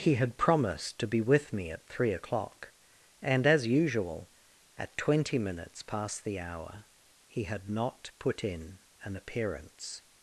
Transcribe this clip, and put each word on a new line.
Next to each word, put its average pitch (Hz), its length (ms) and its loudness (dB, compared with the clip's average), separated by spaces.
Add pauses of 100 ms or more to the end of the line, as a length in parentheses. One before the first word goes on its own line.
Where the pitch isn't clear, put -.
He 156 140 6
had 120 200 0
promised 127 600 2
to 120 100 -2
be 113 140 2
with 139 320 4
me 92 160 -4
at - 160 -10
three 120 260 0
o'clock, - 600 -4 (500)
and, 131 240 2
as 147 220 6
usual, 113 640 2 (440)
at - 220 -8
twenty 147 400 2
minutes 90 460 -4
past - 420 -6
the 101 160 -4
hour 85 460 -10 (420)
he 120 160 -4
had 98 260 -6
not 110 480 -4
put - 280 -2
in 87 340 -6 (240)
an 98 140 -6
appearance. - 840 -8 (200)